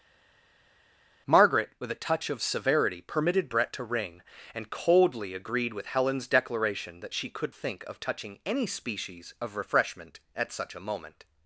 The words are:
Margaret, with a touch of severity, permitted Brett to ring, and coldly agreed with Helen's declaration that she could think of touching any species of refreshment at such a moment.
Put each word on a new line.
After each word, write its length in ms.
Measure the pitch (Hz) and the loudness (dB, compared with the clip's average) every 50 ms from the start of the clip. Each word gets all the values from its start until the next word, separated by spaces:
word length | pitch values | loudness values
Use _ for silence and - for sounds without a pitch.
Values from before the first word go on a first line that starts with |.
| _ _ _ _ _ _ _ _ _ _ _ _ _ _ _ _ _ _ _ _ _ _ _ _ _ | _ _ _ _ _ _ _ _ _ _ _ _ _ _ _ _ _ _ _ _ _ _ _ _ _
Margaret, 440 | - 147 180 208 185 135 117 107 - _ _ | 6 8 8 8 8 6 0 0 -2 _ _
with 120 | 127 110 | -6 -6
a 100 | 117 - | -6 -8
touch 280 | - - 160 160 - - | -2 -2 -2 -2 0 -6
of 140 | 143 120 | -4 -4
severity, 580 | - - - 113 101 131 147 156 127 101 92 87 | -4 -4 -4 0 2 4 4 4 4 2 0 -4
permitted 480 | _ - - 156 151 170 180 196 165 131 | _ -4 -2 0 0 2 2 0 -2 0
Brett 240 | - 113 120 - | 0 0 0 0
to 100 | - - | -4 -10
ring, 380 | 123 107 120 117 104 87 85 87 - - - - - - | -6 -2 -2 -2 -2 -4 -10 -16 -20 -20 -20 -20 -20 -10
and 160 | - 113 110 - | -10 -10 -8 -8
coldly 640 | - - - 170 175 185 185 165 127 117 104 92 | -10 -2 4 6 8 8 8 6 2 -4 -6 -6
agreed 400 | 92 95 98 - 117 123 120 117 | -6 -8 -6 -4 -2 -2 -2 -2
with 140 | 113 101 - | -4 -6 -8
Helen's 400 | - - 131 131 135 135 135 120 | -2 0 2 2 2 0 -2 -2
declaration 760 | - 139 127 - - 120 113 110 107 101 - - 92 85 87 | 2 2 2 2 2 -2 0 0 0 0 -4 -8 -10 -12 -12
that 140 | - - - | -12 -8 -6
she 160 | - - 123 | -6 -6 -6
could 240 | _ - 156 135 - | _ -4 -6 -6 -6
think 280 | - - 135 - - - | -6 -6 -6 -6 -6 -10
of 160 | - 107 - | -12 -10 -6
touching 380 | - - 123 - - 104 101 - _ | -6 -6 -6 -6 -8 -12 -14 -8 _
any 180 | 180 226 285 254 | -4 -2 -2 -2
species 720 | 202 - - _ 123 107 95 - - 90 87 - - - _ | -2 -4 -6 _ -6 -6 -6 -8 -10 -12 -14 -16 -18 -10 _
of 180 | 120 110 101 | -8 -6 -4
refreshment 640 | 104 98 - - 135 113 - - 90 82 82 - - _ _ _ | -6 -4 2 2 2 2 2 -6 -14 -16 -18 -18 -20 _ _ _
at 180 | 107 117 - | -6 -6 -4
such 220 | - - 92 - - | -4 -8 -8 -8 -8
a 60 | 90 | -10
moment. 460 | 95 107 104 92 80 78 78 _ - _ _ _ _ | -6 -6 -6 -6 -8 -14 _ _ -20 _ _ _ _